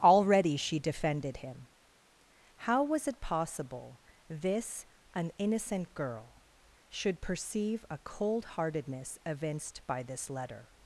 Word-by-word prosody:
Already 195 -3 +10
she 155 +3 +1
defended 150 -3 0
him. 130 -1 -12 0.9
How 240 +4 +4
was 310 0 +1
it 275 -4 -2
possible 140 -7 -3 0.3
this 185 +8 -1 0.3
an 170 -2 -2
innocent 205 -3 0
girl 120 -5 -6 0.5
should 190 -6 -1
perceive 210 +5 -2
a 155 -2 -7
cold 215 +2 -1
heartedness 150 -5 -3
evinced 150 -1 -4
by 125 - -2
this 130 +2 -6
letter? 130 -2 -8
160 Hz, 115 wpm, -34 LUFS, 140-205 Hz, 0.9 s, Already